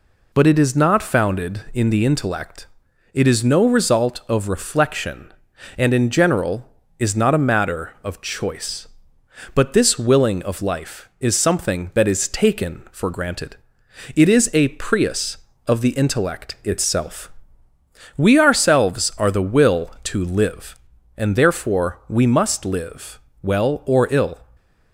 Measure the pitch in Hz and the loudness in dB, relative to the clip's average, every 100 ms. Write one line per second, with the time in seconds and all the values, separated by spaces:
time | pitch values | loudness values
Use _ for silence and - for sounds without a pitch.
0 | _ _ _ - 156 156 143 139 156 214 | _ _ _ 4 4 4 2 2 2 2
1 | - 127 104 95 87 104 - 120 113 107 | 0 0 0 -2 -6 -8 -8 -2 0 2
2 | 120 147 98 85 78 - - _ _ _ | 0 0 -4 -8 -12 -16 -20 _ _ _
3 | _ - 135 117 120 151 240 240 180 117 | _ 0 2 2 2 2 2 2 2 0
4 | 123 - - 113 101 92 - 151 147 - | 0 -4 -4 -4 -2 -6 -4 0 0 -2
5 | 82 65 - - _ _ - - 123 123 | -10 -10 -18 -20 _ _ -18 -2 2 2
6 | 120 151 175 113 85 110 - _ _ _ | 2 2 2 2 -2 -6 -10 _ _ _
7 | 113 104 117 151 131 110 98 85 82 - | -2 2 2 2 2 0 0 -4 -10 -10
8 | 101 - - - 98 78 - - - - | -12 -10 -12 -6 -6 -6 -12 -12 -16 -20
9 | - _ _ - - - 131 214 240 - | -20 _ _ -20 -2 0 2 2 2 0
10 | 117 135 123 95 98 92 98 85 82 - | 2 4 2 -2 -6 -6 -6 -6 -10 -18
11 | - _ 120 - 160 175 - 90 87 113 | -20 _ -4 0 0 -2 -4 -6 -2 0
12 | 104 95 - - 214 208 87 78 - - | 0 0 -4 0 0 0 -8 -10 -20 -8
13 | 95 87 87 87 - - _ _ _ - | -8 -6 -8 -8 -12 -16 _ _ _ -20
14 | - - 160 233 233 156 139 - - 220 | -6 2 4 4 2 0 0 -2 -2 0
15 | 120 - - - _ _ - 117 120 135 | 0 -4 -10 -12 _ _ -2 0 0 0
16 | 135 120 90 78 - - - - - 92 | -2 -2 -6 -8 -16 -10 -6 -4 -2 -4
17 | 76 - - - - - _ _ _ _ | -6 -14 -18 -20 -20 -20 _ _ _ _
18 | - - 175 285 302 247 - 147 98 - | -16 0 4 6 4 4 4 4 2 -2
19 | - - 104 98 95 131 135 87 82 - | -8 -2 0 0 0 4 4 2 -4 -12
20 | - 107 87 95 104 - - - _ _ | -6 -4 -2 0 -2 -4 -20 -20 _ _
21 | _ - 107 104 160 - - 95 87 - | _ -6 -2 2 2 2 -2 -2 -2 -6
22 | - 110 123 131 214 - 95 95 80 - | -4 0 2 2 0 -4 -4 -6 -8 -14
23 | - - _ _ 95 98 120 147 - 131 | -20 -20 _ _ -2 0 0 -2 0 2
24 | 123 139 87 82 - _ _ _ _ | 2 0 -2 -6 -20 _ _ _ _